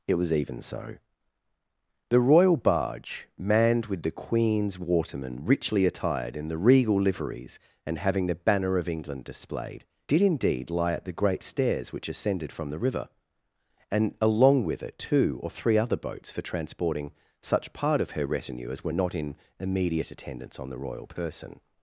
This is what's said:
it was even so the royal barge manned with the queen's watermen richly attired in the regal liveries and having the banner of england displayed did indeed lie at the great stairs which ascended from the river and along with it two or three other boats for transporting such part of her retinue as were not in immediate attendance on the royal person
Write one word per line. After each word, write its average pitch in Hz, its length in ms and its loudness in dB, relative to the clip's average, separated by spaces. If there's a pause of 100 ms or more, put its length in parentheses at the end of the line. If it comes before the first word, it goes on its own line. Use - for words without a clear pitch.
it 95 80 2
was 85 180 0
even 64 280 -2
so 55 340 -10 (1120)
the 123 100 6
royal 160 380 6
barge 69 720 0 (100)
manned 113 480 4
with 95 180 -4
the - 80 0
queen's 107 640 0
watermen 76 680 -2
richly 104 400 2
attired 67 500 -2
in 76 140 -4
the 80 80 -2
regal 110 440 6
liveries 65 560 -2 (280)
and 80 120 -2
having 95 300 0
the 87 80 0
banner 95 420 2
of 87 120 -2
england 73 340 -6
displayed 58 600 -8 (220)
did 160 140 4
indeed 101 480 2
lie 85 220 0
at - 140 -4
the 90 80 -6
great 95 280 2
stairs 98 520 -2
which - 160 -6
ascended 80 420 -2
from 76 180 -6
the 76 100 -6
river 98 280 -2 (840)
and 107 320 2
along 113 440 4
with 73 180 -4
it - 140 -10
two 90 440 0
or 85 80 -6
three - 280 0
other 107 200 0
boats 52 320 -8
for - 120 -6
transporting 78 680 -4 (300)
such - 320 -2
part 147 280 0
of 85 100 -4
her 76 140 -2
retinue 65 460 -6
as 67 120 -8
were 80 80 -2
not 90 240 -2
in 76 220 -4 (240)
immediate 92 520 -2
attendance 64 480 -12
on 65 120 -10
the 62 80 -8
royal 58 280 -8
person - 540 -8 (220)